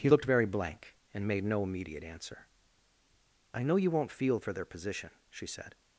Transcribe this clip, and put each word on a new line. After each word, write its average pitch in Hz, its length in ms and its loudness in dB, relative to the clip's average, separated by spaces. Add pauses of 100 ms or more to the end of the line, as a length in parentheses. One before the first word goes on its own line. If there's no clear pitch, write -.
He 143 80 2
looked 143 200 6
very 127 220 6
blank, 95 520 -4 (160)
and 101 120 -6
made 101 200 0
no 104 180 0
immediate 92 400 -6
answer. - 460 -14 (1040)
"I 120 100 -4
know 156 140 2
you 185 140 2
won't 151 200 0
feel 127 300 2
for 101 120 -4
their 90 120 -6
position," 87 460 -8 (200)
she - 160 -12
said. - 300 -14 (220)